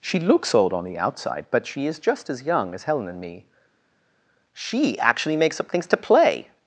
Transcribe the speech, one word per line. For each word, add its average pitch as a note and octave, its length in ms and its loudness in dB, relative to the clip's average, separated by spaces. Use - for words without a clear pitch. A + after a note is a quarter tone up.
She - 160 -2
looks G3+ 360 2
old F#2+ 180 6
on F2 100 -4
the F2+ 140 -8
outside, D#2 540 -4
but A#2+ 160 0
she C#3 180 -6
is D#3 140 -4
just - 280 -2
as B2+ 140 -6
young C3 320 -2
as F#2+ 100 -12
Helen C#3+ 240 -2
and F2+ 140 -10
me. F2 220 -12
She A3+ 460 -2
actually A#2+ 360 2
makes D#3 240 2
up - 100 -6
things F3 180 -2
to - 100 2
play! G#3 500 4